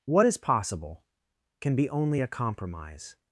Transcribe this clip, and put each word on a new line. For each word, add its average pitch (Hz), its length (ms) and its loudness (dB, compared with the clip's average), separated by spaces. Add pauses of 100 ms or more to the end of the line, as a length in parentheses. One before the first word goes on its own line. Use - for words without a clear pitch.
What 180 200 6
is 240 140 4
possible 85 640 -2 (560)
can 139 160 0
be 139 140 2
only 147 320 0
a 127 80 0
compromise. 87 920 -6 (140)